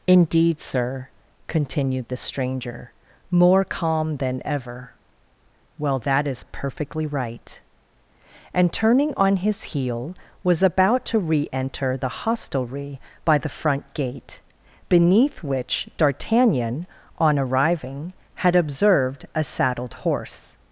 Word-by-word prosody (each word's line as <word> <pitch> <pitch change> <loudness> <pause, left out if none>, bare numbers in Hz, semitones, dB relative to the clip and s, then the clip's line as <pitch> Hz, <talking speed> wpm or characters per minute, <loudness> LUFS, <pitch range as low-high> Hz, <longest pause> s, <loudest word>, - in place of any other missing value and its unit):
"Indeed, 165 -3 +5
sir," 130 +1 -3 0.4
continued 135 -5 -1
the 125 - -5
stranger, 125 -2 -4 0.4
more 180 +2 +6
calm 160 -4 -2
than 130 -1 -3
ever; 125 -3 -6 0.8
"well, 140 -3 0
that 135 +4 +1
is 135 -4 -5
perfectly 150 +3 -5
right!" 130 -6 -6 0.9
and 180 -2 +2
turning 260 +7 +3
on 195 0 +4
his 195 -4 -2
heel, 130 +5 -4 0.3
was 180 -1 +2
about 190 +7 +4
to 225 - +1
re 160 -5 0
enter 130 0 -2
the 130 -1 -5
hostelry 140 - -3 0.2
by 155 -2 +4
the - - -5
front 145 -2 -2
gate, 130 -3 -6 0.4
beneath 190 +11 +4
which 135 -4 -2
D'Artagnan 150 - +2 0.3
on 150 -3 +3
arriving 140 +4 -1 0.2
had 180 -1 +2
observed 145 -5 +2
a 155 - +1
saddled 125 -4 -1
horse. - - -4
145 Hz, 115 wpm, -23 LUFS, 130-175 Hz, 0.9 s, more